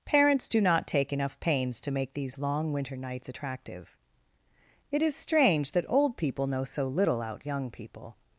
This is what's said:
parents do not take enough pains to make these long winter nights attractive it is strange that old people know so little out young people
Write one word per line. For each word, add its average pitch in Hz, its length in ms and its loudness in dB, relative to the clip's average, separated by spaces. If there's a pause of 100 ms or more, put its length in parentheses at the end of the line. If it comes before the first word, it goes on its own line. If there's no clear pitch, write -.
parents 285 440 4
do 226 100 2
not 180 280 2
take 143 260 0
enough 139 260 -2
pains 131 420 0
to 143 100 -2
make 135 220 -2
these 135 240 -4
long 147 360 -2
winter 139 220 -4
nights 127 340 -8
attractive 123 680 -10 (960)
it 285 120 2
is 320 120 2
strange 190 580 4
that 175 160 2
old 277 280 2
people 139 300 -2
know 135 180 -2
so 135 220 -2
little 135 360 0
out 113 240 -8
young 139 240 -4
people - 460 -14 (220)